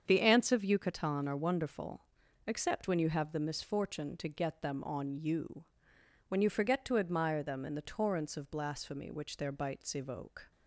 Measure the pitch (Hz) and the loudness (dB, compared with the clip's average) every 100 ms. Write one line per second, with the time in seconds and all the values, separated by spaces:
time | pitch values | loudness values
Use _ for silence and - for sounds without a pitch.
0 | - 190 220 233 - 240 196 202 185 - | 6 6 8 6 6 2 4 2 2 -2
1 | 160 143 143 143 160 175 151 - - - | -2 0 -2 0 0 0 -2 -6 -10 -10
2 | _ _ _ _ - 226 - - - 175 | _ _ _ _ -6 -2 -2 -2 0 2
3 | 160 156 156 156 151 156 - 208 196 - | 4 2 0 -2 -2 -4 -2 -2 0 -4
4 | 147 170 160 143 165 - 151 135 - 143 | -6 -6 -8 -2 -4 -2 -4 -4 -4 -2
5 | 139 139 156 160 - - - _ _ - | -2 -2 0 -2 -2 -10 -16 _ _ -20
6 | - _ _ 190 208 - 208 254 - 233 | -20 _ _ 2 4 4 2 2 2 0
7 | 175 170 160 151 147 135 135 147 - - | 2 2 2 0 -2 -4 -4 -6 -6 -2
8 | 214 175 151 - 143 151 147 143 - 139 | 0 2 -2 -6 -6 -4 -4 -6 -8 -8
9 | - 151 147 - 143 143 139 135 - 143 | -8 -8 -8 -6 -6 -2 -4 -4 -6 -6
10 | 135 110 - - - _ | -6 -8 -10 -14 -18 _